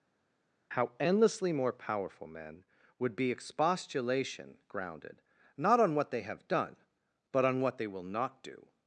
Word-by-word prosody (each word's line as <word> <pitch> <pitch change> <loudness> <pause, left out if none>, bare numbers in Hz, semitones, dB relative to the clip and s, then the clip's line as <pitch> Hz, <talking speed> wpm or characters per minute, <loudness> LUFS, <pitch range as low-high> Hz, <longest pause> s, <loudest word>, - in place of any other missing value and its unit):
How - - 0
endlessly 190 -1 +4
more 130 -5 0
powerful 105 -3 -6
men 80 +2 -15 0.3
would 125 -1 -1
be 130 -1 0
expostulation 130 - -1
grounded, - - -9 0.4
not 230 +10 +6
on 160 -9 +4
what 145 -2 0
they 120 -2 -2
have 100 -1 -10
done, - - 0 0.6
but 130 -1 +4
on 130 0 +3
what 130 -1 0
they 110 - -3
will 95 -3 -9
not 120 +8 -4
do! - - -16
130 Hz, 150 wpm, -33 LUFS, 105-150 Hz, 0.6 s, not